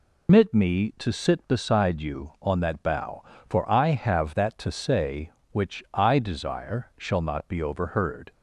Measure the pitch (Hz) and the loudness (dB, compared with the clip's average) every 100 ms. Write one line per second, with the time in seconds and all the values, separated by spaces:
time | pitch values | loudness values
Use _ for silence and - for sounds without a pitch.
0 | _ _ - 202 220 110 90 90 107 - | _ _ 6 6 8 4 2 2 -2 -4
1 | - - - 170 - 123 - 107 95 80 | -6 -2 0 0 0 -4 2 2 2 0
2 | 76 67 71 _ 98 90 85 78 80 73 | -6 -8 -12 _ -2 0 0 -2 -2 -4
3 | - - - - - 92 - 113 156 143 | -6 -12 -18 -20 -2 -2 2 2 2 0
4 | 117 85 78 104 104 - 98 - - 117 | 0 0 0 -2 -2 -4 -8 -6 -2 0
5 | 71 71 78 _ _ 107 98 - - - | 0 -4 -10 _ _ -4 -4 -6 -8 0
6 | 107 143 104 73 69 65 67 120 - _ | 2 2 0 -6 -6 -8 -8 -8 -8 _
7 | - 92 80 73 - 87 76 76 85 110 | -4 -2 -2 -4 -6 -4 -4 -4 -4 -2
8 | 85 - - _ | -2 -6 -18 _